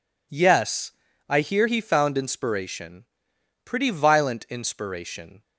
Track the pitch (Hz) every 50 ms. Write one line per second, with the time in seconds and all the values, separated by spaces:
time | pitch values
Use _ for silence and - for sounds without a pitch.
0 | _ _ _ _ _ _ 147 143 175 185 170 127 110 - - - - - _ _
1 | _ _ _ _ _ - 143 151 147 - 196 202 226 226 240 226 214 - 170 147
2 | 147 147 139 135 131 127 - _ - 120 107 98 95 92 - - 87 82 87 90
3 | - _ _ _ _ _ _ _ _ _ _ _ _ - - 247 277 262 196 151
4 | 143 151 151 151 147 135 117 110 - _ 127 120 117 - - - 107 98 92 87
5 | 87 - - - 82 82 92 101 _ _ _